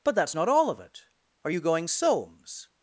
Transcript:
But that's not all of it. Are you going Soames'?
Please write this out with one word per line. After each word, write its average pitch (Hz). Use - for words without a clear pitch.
But 285
that's 165
not 165
all 294
of 110
it. -
Are 151
you 170
going 165
Soames'? 151